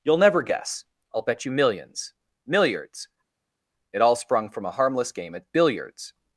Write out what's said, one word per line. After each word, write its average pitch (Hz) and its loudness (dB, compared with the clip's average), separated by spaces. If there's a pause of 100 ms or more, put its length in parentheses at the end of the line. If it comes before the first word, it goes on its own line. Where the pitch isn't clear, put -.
You'll 156 2
never 180 4
guess, - -6 (300)
I'll 110 -2
bet 117 -4
you 135 -4
millions, 107 -2 (320)
milliards, 131 -2 (840)
It 104 0
all 120 6
sprung 110 -2
from 101 -10
a 87 -4
harmless 131 -2
game 85 -10
at - -14
billiards. 120 -2 (240)